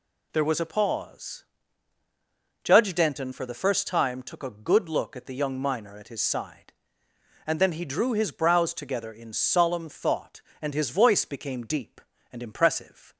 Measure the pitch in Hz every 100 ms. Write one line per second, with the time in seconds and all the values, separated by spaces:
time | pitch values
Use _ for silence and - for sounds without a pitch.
0 | _ _ _ 160 151 156 160 - 202 117
1 | 90 - - - _ _ _ _ _ _
2 | _ _ _ _ _ _ - 196 214 175
3 | 160 139 131 123 123 120 196 196 - 175
4 | 135 127 - - 131 104 107 208 175 151
5 | 113 127 127 131 139 131 139 123 104 104
6 | 104 113 - 135 95 - - _ _ _
7 | _ _ _ _ - 160 185 160 160 139
8 | 254 214 202 - 160 175 170 - 127 127
9 | 113 110 117 110 - 180 170 170 165 -
10 | 220 139 - - _ _ 151 139 127 139
11 | 240 208 - 139 147 127 117 151 113 -
12 | _ _ _ 120 117 - 165 - 117 -
13 | -